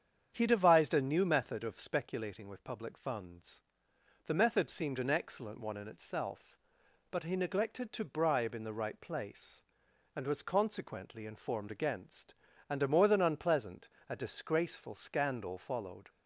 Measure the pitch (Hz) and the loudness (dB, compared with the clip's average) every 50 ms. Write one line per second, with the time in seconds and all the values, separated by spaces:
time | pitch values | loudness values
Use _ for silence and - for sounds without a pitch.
0 | _ _ _ _ _ _ _ - 233 220 240 202 180 175 165 160 156 - - 147 | _ _ _ _ _ _ _ 0 4 4 4 8 10 10 10 10 8 6 4 2
1 | 131 135 147 175 196 180 160 139 120 - 127 107 113 113 101 - - - - 143 | 4 4 2 2 4 4 4 2 2 0 -6 -4 -4 -6 -6 -6 -6 -2 -2 -2
2 | 127 - - 120 110 104 92 - 104 98 101 - _ - 123 104 113 113 98 - | -2 -2 -6 -4 -4 -6 -8 -10 -12 -12 -12 -12 _ -10 -8 -8 -8 -10 -10 -6
3 | - 135 120 107 92 87 87 87 - - - - _ _ _ _ _ _ _ _ | -6 -4 -4 -4 -6 -10 -16 -18 -20 -20 -20 -20 _ _ _ _ _ _ _ _
4 | _ _ _ _ _ - 156 165 214 233 - 208 156 - - - 165 147 131 123 | _ _ _ _ _ -2 2 4 4 4 4 0 0 0 -4 -4 -4 -2 -2 -2
5 | 123 131 147 165 - - - - 127 107 107 - 110 107 104 104 104 107 - - | 0 0 0 0 0 -6 -12 -10 -10 -10 -8 -6 -6 -6 -6 -6 -8 -10 -12 -12
6 | - - - 165 123 98 - - - - - _ _ _ _ _ _ _ _ _ | -12 -6 -4 -4 -4 -4 -8 -10 -18 -20 -20 _ _ _ _ _ _ _ _ _
7 | _ _ - 175 156 165 185 185 185 165 - 190 226 262 - - 247 214 - - | _ _ -6 -6 -2 -2 -2 -2 -2 -2 0 -2 -2 -2 -4 -8 -8 -8 -6 -8
8 | 214 143 - 151 160 165 143 127 117 113 113 113 110 110 107 110 110 107 - _ | -8 -4 0 2 2 4 4 2 0 0 -4 -6 -6 -6 -4 -4 -4 -4 -6 _
9 | - - 170 143 107 101 - - - - - - _ _ _ _ _ _ _ _ | -10 -6 -6 -6 -6 -6 -10 -16 -18 -18 -18 -20 _ _ _ _ _ _ _ _
10 | _ _ _ - 131 139 147 - - - 180 196 214 214 - - - - - 98 | _ _ _ -6 -2 -2 -4 -4 -4 0 2 2 2 2 -4 -8 -8 -8 -8 -10
11 | 95 - - 113 107 110 110 - - - 123 107 104 101 104 - 156 147 120 92 | -10 -10 -10 -10 -8 -8 -10 -8 -4 -2 -2 -2 -4 -6 -6 -2 -2 -2 -2 -4
12 | 92 - - - - - - _ _ _ _ - - _ 143 139 139 135 143 170 | -8 -14 -16 -18 -18 -18 -20 _ _ _ _ -20 -8 _ -2 0 2 4 6 6
13 | 202 202 208 196 180 165 156 147 - 170 160 139 110 95 92 - - - _ - | 8 6 6 4 4 2 2 0 2 2 2 2 2 -4 -12 -14 -18 -20 _ -20
14 | - - 127 113 123 107 - - - - 160 160 175 160 - - - 123 104 - | -10 -10 -8 -6 -6 -6 -6 -8 -4 0 0 0 0 -2 -6 -12 -12 -12 -10 -10
15 | - - - 156 143 143 131 117 95 90 92 92 - - 135 120 104 92 90 95 | -10 -4 -2 0 0 0 -2 -4 -6 -6 -8 -8 -6 -4 -4 -4 -4 -6 -12 -14
16 | 98 - _ _ _ | -16 -20 _ _ _